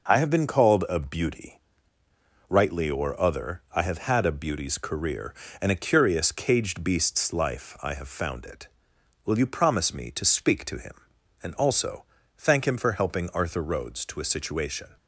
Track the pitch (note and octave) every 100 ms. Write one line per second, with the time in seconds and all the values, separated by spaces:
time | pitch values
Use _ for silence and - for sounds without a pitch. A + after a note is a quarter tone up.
0 | - A2+ D3+ E3 D3+ C#3+ A2+ G#2 - F2
1 | C#2 D#2+ E2 - - - _ _ _ _
2 | _ _ _ _ _ G2 G2+ E2+ D#2 C#2
3 | C#2+ - F2+ C#2 A#1+ F2+ _ E2 F2 F2
4 | - B2 F2 D2 D#2 D2 C#2 - - D2+
5 | D#2+ A1+ A1+ - - - G2 F#2+ - D#3+
6 | A#2+ E2 D#2+ - - B2 G#2 - F2 E2+
7 | - - - E2+ D2 C2 - - C#2+ C#2
8 | C2+ - D#2+ B1 - - - _ _ _
9 | _ _ - A2 C3 - E3 G#2+ - C#2
10 | A#1+ - - - - A2 - B1 - -
11 | _ _ _ _ F2+ - C#3 - - -
12 | _ _ _ _ - C#3 C#3+ B2 B2 G#2
13 | F#2 F#2 F2 F2 E2+ F2+ D#2 D#2 A#1 -
14 | - - D2 D#2 - D#2+ D2 - - _